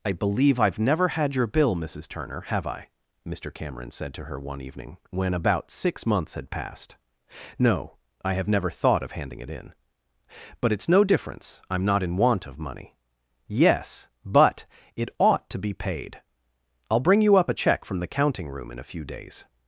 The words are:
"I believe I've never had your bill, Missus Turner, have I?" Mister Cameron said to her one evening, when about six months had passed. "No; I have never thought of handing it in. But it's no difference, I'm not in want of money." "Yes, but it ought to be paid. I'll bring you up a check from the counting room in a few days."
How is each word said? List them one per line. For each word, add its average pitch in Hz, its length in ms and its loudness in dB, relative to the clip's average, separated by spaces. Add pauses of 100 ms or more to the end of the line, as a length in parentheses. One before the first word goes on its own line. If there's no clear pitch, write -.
"I 104 100 0
believe 113 460 2
I've 101 200 2
never 156 300 2
had 143 260 -2
your 123 120 2
bill, 120 280 4
Missus 80 320 -6
Turner, 69 400 -8
have 95 180 -2
I?" - 240 -6 (340)
Mister 82 280 -6
Cameron 62 400 -8
said 71 240 -8
to 76 80 -8
her 71 160 -6
one 69 200 -8
evening, 65 380 -12 (140)
when 92 240 0
about 87 340 0
six - 380 -2
months 101 260 0
had 67 160 -8
passed. - 480 -10 (640)
"No; 104 380 0 (280)
I 95 80 0
have 92 140 0
never 95 240 2
thought 110 320 2
of 67 80 -10
handing 64 300 -10
it 64 80 -10
in. 65 240 -12 (840)
But 113 120 2
it's 104 180 0
no 190 140 8
difference, - 680 -2
I'm 92 160 0
not 101 160 4
in 90 160 -2
want 110 300 2
of 69 100 -14
money." 64 380 -10 (520)
"Yes, 123 600 0 (180)
but 131 400 4 (300)
it - 240 -4
ought 208 320 2
to - 80 -4
be 101 140 -2
paid. 76 480 -6 (680)
I'll 117 100 4
bring 185 220 4
you 208 140 6
up 180 160 4
a 120 40 0
check - 320 0
from 95 140 -4
the 87 80 -2
counting 139 420 0
room 65 220 -8
in 60 80 -10
a 65 120 -12
few 82 140 -8
days." 57 420 -10 (220)